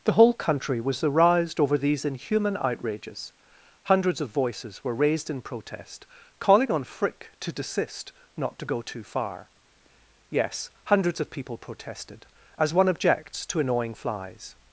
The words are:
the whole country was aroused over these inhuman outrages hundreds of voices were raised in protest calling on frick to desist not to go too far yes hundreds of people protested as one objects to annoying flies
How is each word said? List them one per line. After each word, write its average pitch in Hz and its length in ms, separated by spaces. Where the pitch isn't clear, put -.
the 196 100
whole 226 200
country 135 480
was 127 220
aroused 170 560
over 143 180
these 143 280
inhuman 156 520
outrages 110 760
hundreds 185 360
of 127 120
voices 123 520
were 120 120
raised 147 340
in 139 120
protest - 680
calling 226 320
on 147 120
frick - 480
to 170 100
desist - 600
not 139 220
to - 80
go 123 160
too 117 220
far 104 480
yes - 420
hundreds 185 340
of 151 100
people 127 280
protested - 680
as 156 160
one 185 160
objects - 580
to - 120
annoying 120 360
flies 95 600